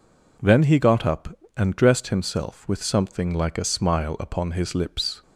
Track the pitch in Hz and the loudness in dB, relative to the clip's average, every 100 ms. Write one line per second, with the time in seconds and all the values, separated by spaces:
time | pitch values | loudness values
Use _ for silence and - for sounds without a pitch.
0 | _ _ _ _ 98 120 151 151 117 113 | _ _ _ _ 4 4 6 4 4 2
1 | 92 78 - - - - 95 92 123 127 | 0 -4 -8 -18 -16 -2 -2 4 4 4
2 | - 98 - 101 - - - 98 - 107 | -2 -4 -2 -6 -6 -10 -6 -6 0 0
3 | 95 - 87 85 82 - 85 - 92 82 | 0 -4 -4 -2 -2 -4 -6 -2 0 0
4 | 78 - - - 87 85 87 90 82 - | -2 -6 -6 -4 -4 -4 -4 -2 -4 -4
5 | - - _ | -6 -8 _